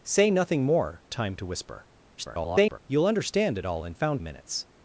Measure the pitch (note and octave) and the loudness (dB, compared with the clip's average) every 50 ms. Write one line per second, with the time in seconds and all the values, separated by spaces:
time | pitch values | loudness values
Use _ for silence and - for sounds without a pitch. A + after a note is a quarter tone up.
0 | _ - - - G3+ G#3+ G3 F#3 F3+ - F3 C#3+ C3 C#3 D#3+ E3 G2+ D2 - - | _ 0 4 4 6 6 4 2 2 2 2 2 4 4 4 4 2 0 -4 -12
1 | - _ - - A2+ G2 F#2+ - G2+ F2 F2+ - - - A#1 G1+ - _ _ _ | -14 _ -4 -4 -4 -4 -4 -6 -6 -6 -6 -8 -8 -12 -16 -16 -16 _ _ _
2 | _ _ _ - - - - E2+ D#2+ E2+ F2 - G3+ G#3+ - - - - C3+ D3 | _ _ _ -14 -14 -8 -6 -6 -4 0 2 2 2 2 0 -8 -8 0 0 2
3 | E3 G3+ A3+ G3+ - - - G3+ A3 G3 A#2 G2 F2+ F#2 E2+ E2 D#2+ E2+ E2 - | 2 2 2 0 -2 0 0 0 0 2 -2 -2 -2 -2 -4 -4 -4 -8 -4 -4
4 | D#3 D3+ D3 B2 E2 D#2+ C#2+ - - - - - - _ _ _ | -2 -2 -2 -4 -6 -8 -12 -14 -12 -8 -8 -8 -8 _ _ _